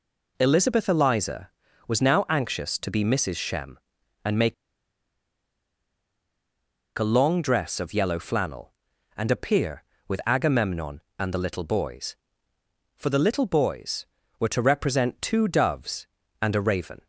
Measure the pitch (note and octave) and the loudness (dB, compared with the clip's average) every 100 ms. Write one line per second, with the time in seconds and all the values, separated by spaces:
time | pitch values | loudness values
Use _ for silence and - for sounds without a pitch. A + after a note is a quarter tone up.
0 | _ _ _ _ C3 D#3+ G#3+ A3 G#3 E3 | _ _ _ _ 4 6 4 0 2 2
1 | C3+ A#2 F2 C2 F2+ _ _ _ - A2+ | 4 2 -2 -8 -14 _ _ _ -2 2
2 | C3 D#3+ - D#3 A#2+ - D2 - - G#2+ | 4 4 2 -2 -2 -6 -6 -6 -2 0
3 | G#2 C3+ - E2+ - E2 C2+ B1+ _ _ | 2 0 -2 -4 -4 -6 -6 -18 _ _
4 | _ _ G#2 G#2 A#2 - _ _ _ _ | _ _ -2 2 2 0 _ _ _ _
5 | _ _ _ _ _ _ _ _ _ _ | _ _ _ _ _ _ _ _ _ _
6 | _ _ _ _ _ _ _ _ _ - | _ _ _ _ _ _ _ _ _ -4
7 | A2 A#2+ C#3+ F3 C#3 A#2 E2+ - F2 G2+ | 2 4 4 0 0 0 -2 -6 -4 0
8 | F#2+ E2+ - A2 F2+ B1+ - _ _ _ | 0 -2 -2 -4 -4 -8 -16 _ _ _
9 | _ - A2 B2 - G3+ F2+ C#2 _ _ | _ -8 -2 -2 0 0 0 -8 _ _
10 | _ F#2+ - B2+ D#3 B2+ G2+ F2 D2+ D2 | _ -4 -2 0 2 2 0 -2 -6 -10
11 | _ - F#2 F2+ F#2 - E2 G#2+ C#2+ B1 | _ -6 -4 -2 -4 -4 -2 -2 -2 -8
12 | - - _ _ _ _ _ _ _ _ | -14 -14 _ _ _ _ _ _ _ _
13 | C#3+ C#3 F3 C4+ A#3+ D#3 A#2 C2 - - | -2 2 2 0 0 2 0 -2 -10 -10
14 | - _ _ _ A2+ - A#2+ C#3+ C#3+ B2+ | -12 _ _ _ -2 2 2 2 0 0
15 | B2 - - A3 G#3+ D#3 G#2+ C#2 - - | 0 -2 -2 0 2 2 2 -2 -10 -12
16 | - _ _ _ G#2+ G#2 G2+ F#2+ - - | -14 _ _ _ 0 2 2 0 -4 -16